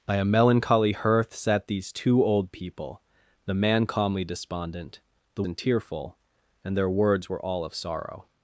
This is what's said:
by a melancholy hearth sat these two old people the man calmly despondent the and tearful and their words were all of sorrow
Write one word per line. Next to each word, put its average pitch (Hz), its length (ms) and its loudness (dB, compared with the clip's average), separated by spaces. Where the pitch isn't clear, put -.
by 101 100 0
a 98 100 2
melancholy 113 680 4
hearth 113 420 0
sat 104 320 0
these 98 240 -6
two 123 320 4
old 101 280 2
people - 500 -12
the 98 80 -4
man 107 320 2
calmly 101 400 -2
despondent 85 760 -10
the 104 100 -4
and 90 120 -4
tearful 92 600 -4
and 95 120 -4
their 95 140 0
words 98 400 2
were 92 140 -6
all 90 220 -4
of 80 100 -12
sorrow - 500 -8